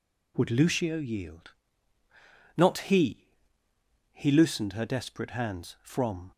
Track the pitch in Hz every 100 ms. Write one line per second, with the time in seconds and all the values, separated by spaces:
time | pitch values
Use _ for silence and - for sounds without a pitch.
0 | _ _ _ - 120 117 170 - 170 160
1 | 131 107 85 82 - _ _ _ _ _
2 | _ _ - _ _ - 175 165 - 196
3 | 135 - _ _ _ _ _ _ _ _
4 | _ _ 143 143 165 - 104 101 110 127
5 | - - 110 127 117 92 90 - - -
6 | 120 90 92